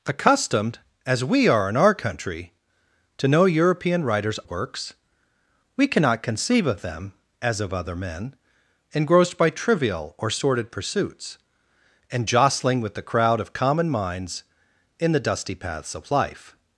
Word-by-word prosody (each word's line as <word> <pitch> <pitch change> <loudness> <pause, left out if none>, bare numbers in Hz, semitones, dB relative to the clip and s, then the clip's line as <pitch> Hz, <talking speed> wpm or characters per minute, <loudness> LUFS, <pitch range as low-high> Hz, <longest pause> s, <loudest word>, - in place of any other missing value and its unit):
Accustomed, 270 - +2 0.3
as 130 -1 0
we 265 - +4
are 105 -4 +4
in 115 - -2
our 205 +5 +7
country, 90 - -8 0.6
to - - 0
know 160 +7 +6
European 175 0 +2
writers 110 -3 -1
works, - - -8 0.8
we 275 +2 +4
cannot 115 - +2
conceive 220 - +1
of 100 -5 -2
them, 90 +2 -10 0.3
as 115 -3 -1
of 100 -3 -5
other 90 -1 -6
men, 95 - -9 0.6
engrossed 175 +4 +4
by 165 -1 +4
trivial 115 - -1
or 110 - -2
sordid 120 0 -1
pursuits, - - -5 0.7
and 120 -4 -3
jostling 130 +2 +3
with 105 - -7
the - - -11
crowd 115 -1 +3
of 105 - -8
common 150 +6 +1
minds 90 -8 -5 0.6
in 165 -1 +1
the 145 - +1
dusty - - -3
paths - - -9
of - - -14
life. - - -2
120 Hz, 145 wpm, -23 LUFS, 105-165 Hz, 0.8 s, our